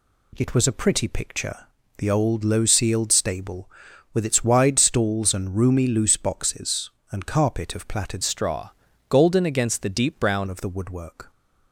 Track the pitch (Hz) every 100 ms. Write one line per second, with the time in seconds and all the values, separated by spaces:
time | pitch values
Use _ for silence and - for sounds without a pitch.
0 | _ _ _ - 120 127 131 - 208 -
1 | - - - - 101 - - _ _ -
2 | 101 104 110 113 107 110 113 - 117 113
3 | 110 - 110 92 95 90 - - - -
4 | _ 117 107 - 113 123 135 135 - 123
5 | 110 110 110 98 95 98 123 135 127 110
6 | 107 - 98 - - - - - - _
7 | _ 101 - 151 143 - 85 - - 110
8 | - 95 - - 95 67 - _ _ _
9 | _ 131 170 185 180 131 117 - 110 95
10 | 120 - 107 101 98 92 101 92 92 90
11 | 82 - - _ _ _ _